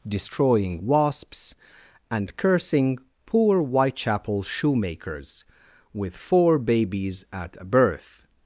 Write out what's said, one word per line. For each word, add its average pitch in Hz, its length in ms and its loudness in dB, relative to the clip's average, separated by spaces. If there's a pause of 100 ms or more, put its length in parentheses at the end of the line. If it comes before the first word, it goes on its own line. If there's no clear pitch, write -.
destroying 98 760 0
wasps, - 680 -2 (540)
and 104 280 -4
cursing 151 600 0 (280)
poor 208 380 2
Whitechapel 123 800 -2
shoemakers 90 1000 -4 (500)
with 98 220 -6
four 170 420 4
babies 101 720 0
at 90 280 -12
a 92 60 -14
birth 101 580 0 (220)